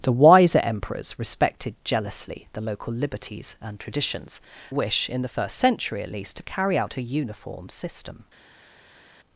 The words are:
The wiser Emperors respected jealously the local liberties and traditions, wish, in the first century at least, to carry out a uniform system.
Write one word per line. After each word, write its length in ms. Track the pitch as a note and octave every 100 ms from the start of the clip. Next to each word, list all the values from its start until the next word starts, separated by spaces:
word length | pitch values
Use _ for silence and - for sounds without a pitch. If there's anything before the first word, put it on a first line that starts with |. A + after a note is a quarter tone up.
The 80 | -
wiser 500 | B2 D3 F#3 F3 -
Emperors 520 | A2+ G#2+ - - - -
respected 560 | A2+ - - - A2+ G#2
jealously 640 | - A#2 G2+ - - - -
the 80 | -
local 300 | A2 G#2 -
liberties 640 | A#2 C#3+ G#2+ - G#2+ - -
and 180 | A2 G#2
traditions, 640 | - C#3+ - E2 - - - - -
wish, 400 | C#3 A2 - -
in 140 | B2+
the 120 | B2+
first 220 | - G2+ -
century 440 | B3+ A3+ - G#2
at 120 | G2
least, 240 | G#2 F#2+ -
to 80 |
carry 340 | - - F#3+ D#3+
out 180 | G#2 -
a 60 |
uniform 680 | A#2+ C#3+ B2 G#2 - F#2+ F2
system. 560 | - F3 - - A2+ G#2+ _ _ - - - _ - - - _